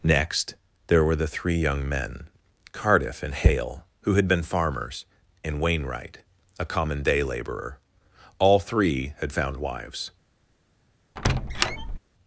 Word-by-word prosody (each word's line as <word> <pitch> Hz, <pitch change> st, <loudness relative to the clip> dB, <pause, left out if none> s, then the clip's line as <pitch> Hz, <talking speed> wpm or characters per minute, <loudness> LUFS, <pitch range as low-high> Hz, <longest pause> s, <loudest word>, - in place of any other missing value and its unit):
Next, 80 Hz, -1 st, +3 dB, 0.3 s
there 85 Hz, -2 st, +6 dB
were 80 Hz, +1 st, +3 dB
the 80 Hz, 0 st, -1 dB
three 85 Hz, +2 st, -1 dB
young 70 Hz, -4 st, 0 dB
men 70 Hz, -2 st, -4 dB, 0.4 s
Cardiff -, -, +2 dB
and -, -, -5 dB
Hale, -, -, +2 dB, 0.2 s
who 100 Hz, -, +2 dB
had 100 Hz, -1 st, +5 dB
been 90 Hz, -2 st, +3 dB
farmers, 80 Hz, -6 st, -2 dB, 0.4 s
and 75 Hz, -2 st, -4 dB
Wainwright, 75 Hz, -7 st, -2 dB, 0.4 s
a -, -, -3 dB
common 75 Hz, -3 st, -2 dB
day 70 Hz, -, +4 dB
laborer. 70 Hz, 0 st, -6 dB, 0.6 s
All 100 Hz, +1 st, +8 dB
three 90 Hz, -, 0 dB
had -, -, -4 dB
found 70 Hz, -1 st, -1 dB
wives. -, -, -6 dB
80 Hz, 120 wpm, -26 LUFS, 70-85 Hz, 0.6 s, All